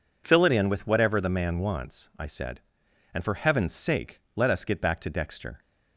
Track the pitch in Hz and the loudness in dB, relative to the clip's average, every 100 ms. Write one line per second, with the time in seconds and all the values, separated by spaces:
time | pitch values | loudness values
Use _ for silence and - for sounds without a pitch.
0 | _ _ - 165 175 117 98 98 - 110 | _ _ 4 6 6 4 2 -2 0 2
1 | 110 104 92 92 87 85 101 82 64 - | 4 2 0 0 0 -2 -2 -4 -8 -12
2 | - - 78 - 64 64 _ _ _ _ | -14 -12 -10 -8 -8 -10 _ _ _ _
3 | _ 85 107 98 156 143 85 - - 131 | _ -6 -4 0 2 2 0 -2 -2 -2
4 | - - _ - 123 92 - 82 87 82 | -4 -16 _ 0 0 2 -2 -2 -2 -2
5 | 92 82 78 - - - _ _ _ | -4 -6 -6 -8 -12 -14 _ _ _